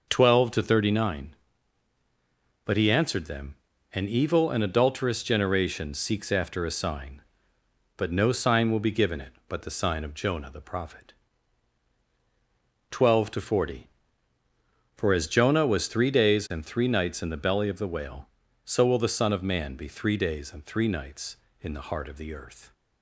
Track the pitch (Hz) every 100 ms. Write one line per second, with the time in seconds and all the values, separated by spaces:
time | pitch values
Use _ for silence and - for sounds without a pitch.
0 | _ - 123 120 123 - - 110 104 107
1 | 110 76 71 - _ _ _ _ _ _
2 | _ _ _ _ _ _ - 104 107 120
3 | 160 101 76 71 71 - _ _ _ 98
4 | 98 117 147 165 160 127 101 117 131 135
5 | 127 110 - 110 98 95 87 - 78 71
6 | - 104 - 98 82 92 82 - 90 73
7 | 67 69 _ _ _ _ _ _ _ -
8 | 90 87 113 123 127 113 113 110 110 107
9 | 98 78 67 _ _ 85 - - 92 80
10 | 76 76 104 82 71 73 - 90 85 -
11 | - _ _ _ _ _ _ _ _ _
12 | _ _ _ _ _ _ _ _ _ -
13 | 123 113 104 107 - 104 85 65 - _
14 | _ _ _ _ _ _ _ _ _ -
15 | 104 92 78 117 123 156 147 98 - 110
16 | 127 135 107 104 95 82 80 - 123 110
17 | 90 - 87 78 92 101 104 95 101 82
18 | 69 67 - _ _ _ - - 123 123
19 | 113 - 110 101 95 90 73 67 76 -
20 | 110 104 90 76 71 76 - 107 113 82
21 | 69 - - - _ _ 87 73 - 82
22 | 67 73 78 73 64 - - _ _ _